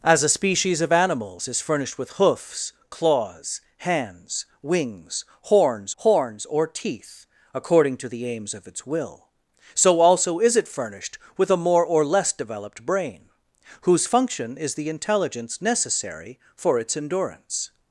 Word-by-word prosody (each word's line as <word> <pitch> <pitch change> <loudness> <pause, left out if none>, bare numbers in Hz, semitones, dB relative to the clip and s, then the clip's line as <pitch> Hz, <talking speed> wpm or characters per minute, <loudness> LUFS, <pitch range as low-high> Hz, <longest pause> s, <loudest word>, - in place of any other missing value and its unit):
As 165 -2 +6
a 150 - +3
species 185 -2 +3
of 165 - -1
animals 160 - +1
is 125 -2 -1
furnished 145 -6 -3
with - - -8
hoofs, - - 0 0.2
claws, - - -1 0.2
hands, 130 - -4 0.2
wings, 140 - -3 0.2
horns 115 - +3
horns, 120 - +1
or 155 +1 0
teeth 160 - -9 0.3
according 150 -6 +3
to 130 -3 -9
the 120 0 -8
aims 110 -3 -6
of 100 -4 -16
its - - -11
will, - - -6 0.5
so 175 -3 +6
also 175 0 +5
is 235 +1 +5
it - - +3
furnished 435 - -8 0.2
with 190 - +2
a 190 - +5
more 170 0 +3
or 160 -3 +3
less 190 +4 +2
developed 110 0 -10
brain, 185 +5 -4 0.5
whose 180 -3 +4
function 240 - 0
is 150 -4 -3
the 155 +1 -6
intelligence 155 - -3
necessary 235 +3 -1 0.2
for - - +1
its 440 - -2
endurance. 180 +5 -4
160 Hz, 145 wpm, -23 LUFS, 125-185 Hz, 0.5 s, As